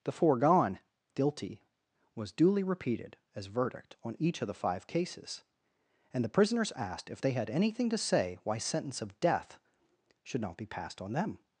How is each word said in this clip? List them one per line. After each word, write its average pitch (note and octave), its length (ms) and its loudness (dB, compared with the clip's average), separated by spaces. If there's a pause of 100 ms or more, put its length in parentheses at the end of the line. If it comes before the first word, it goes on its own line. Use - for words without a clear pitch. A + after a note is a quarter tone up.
The - 80 0
foregone C#3 680 6 (340)
"Guilty" C#3 480 -2 (540)
was G#2+ 160 -6
duly G3 320 4
repeated F3+ 540 -4 (180)
as G2 100 -8
verdict A2+ 580 -4
on A2+ 140 -6
each E3+ 240 0
of A2 60 -2
the G2 120 -8
five F#2 280 -2
cases, - 560 -6 (680)
and B2 140 -2
the G#2+ 40 -6
prisoners G#3+ 420 2
asked F#2+ 400 -8
if A2 100 -8
they C3+ 120 2
had B2+ 180 -2
anything G#3+ 400 0
to A3 80 0
say F#2 420 0
why G#2+ 160 -2
sentence D3 460 -4
of G2+ 160 -12
death C3 400 0 (640)
should - 180 -4
not F2+ 160 -6
be A2+ 80 -8
passed - 360 -10
on G2 120 -6
them. E3 240 -2 (240)